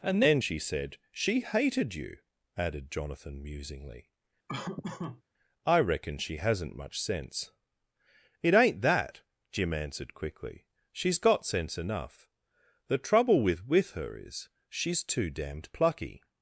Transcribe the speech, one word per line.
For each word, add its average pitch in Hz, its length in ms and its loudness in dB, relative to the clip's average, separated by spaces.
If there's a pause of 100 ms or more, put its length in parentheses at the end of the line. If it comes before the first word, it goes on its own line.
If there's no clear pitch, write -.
"And 95 180 2
then 143 200 8
she 80 200 -2
said 71 380 -4 (140)
she 240 300 0
hated 226 520 0
you," 55 260 -10 (380)
added 73 340 -2
Jonathan, 71 520 -6
musingly. 69 680 -12 (1500)
"I 170 140 4
reckon 78 400 0
she - 180 -6
hasn't 90 380 -2
much - 260 -8
sense." - 500 -6 (920)
"It 170 100 4
ain't 202 300 6
that," 139 380 0 (300)
Jim 87 220 0
answered 73 420 -6
quickly. - 520 -10 (240)
"She's - 280 0
got - 280 4
sense 85 320 -2
enough. 85 500 -6 (600)
The 131 100 2
trouble 220 420 6
with 90 240 2
with 170 260 2
her 57 260 -8
is - 320 -14 (200)
she's - 340 -2
too 90 280 -2
damned 71 420 -8
plucky." - 500 0 (200)